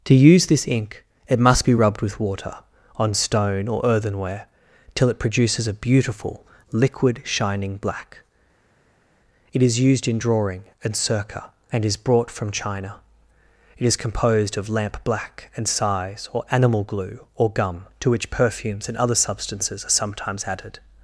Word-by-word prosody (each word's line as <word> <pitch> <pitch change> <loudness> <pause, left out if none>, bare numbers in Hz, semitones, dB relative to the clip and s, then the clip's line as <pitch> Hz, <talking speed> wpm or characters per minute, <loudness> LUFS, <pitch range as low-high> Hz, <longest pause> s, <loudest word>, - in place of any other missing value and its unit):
To 135 - +8
use 165 +7 +9
this 150 -4 +3
ink, 115 -1 -4 0.2
it 130 - +3
must 125 +1 +6
be 125 - +5
rubbed 110 -3 +3
with 105 -1 -4
water, 95 -3 -5 0.4
on 110 -1 0
stone 100 -1 +1
or 115 0 -2
earthenware, 100 -4 -1 0.5
till 130 - +4
it - - -3
produces 120 -1 +1
a 105 - -2
beautiful, 125 0 -1 0.2
liquid, 130 +1 +1
shining 100 -2 -2
black. 100 - -8 1.3
It 130 -1 +2
is 120 -1 +3
used 130 -1 +4
in 115 -2 -1
drawing, 105 -5 -1 0.2
and 110 -2 -3
circa, 105 -2 -2 0.2
and 120 -3 -1
is 105 -2 +1
brought 120 +1 +1
from 105 -3 -7
China. 100 -2 -6 0.8
It 125 - -1
is 115 - +4
composed 110 -2 0
of 105 +1 -6
lamp 105 -2 -4
black - - -5
and 110 -3 -4
size, 100 0 -2
or 120 - -4
animal 120 -5 +3
glue, 100 +1 -8 0.2
or 115 -5 +1
gum, 95 -1 -3
to 125 - +1
which 120 - -2
perfumes 110 -3 -2
and 120 - -7
other 120 0 +1
substances 100 -1 -1
are - - +4
sometimes 100 -1 -3
added. 95 -1 -9
110 Hz, 160 wpm, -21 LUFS, 100-120 Hz, 1.3 s, use